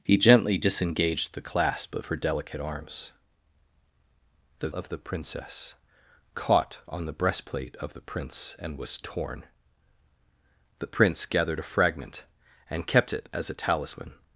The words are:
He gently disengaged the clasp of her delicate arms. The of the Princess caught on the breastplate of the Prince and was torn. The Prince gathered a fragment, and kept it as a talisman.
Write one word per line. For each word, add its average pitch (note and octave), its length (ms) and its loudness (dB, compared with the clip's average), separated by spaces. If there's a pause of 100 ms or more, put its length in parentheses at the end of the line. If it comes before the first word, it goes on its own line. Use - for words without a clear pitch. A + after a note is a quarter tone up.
He G2 140 6
gently G#2 400 8
disengaged E2+ 760 2
the - 80 -8
clasp - 540 -2
of - 120 -6
her E2 80 -2
delicate D2+ 460 -4
arms. - 500 -6 (1500)
The E2 120 -4
of F2 180 -8
the D#2+ 100 -6
Princess - 760 -8 (600)
caught - 520 2
on E2+ 200 -6
the D2+ 60 -6
breastplate C#2+ 640 -2
of - 180 -8
the - 60 -12
Prince - 580 -6
and D#2 180 -6
was C2 260 -4
torn. - 420 -6 (1300)
The - 80 -6
Prince - 380 4
gathered E2 340 0
a D#2 40 -8
fragment, E2 640 -2 (440)
and E2 180 -4
kept - 260 2
it - 200 -8
as E2+ 160 -4
a D#2 60 -6
talisman. - 580 -2 (240)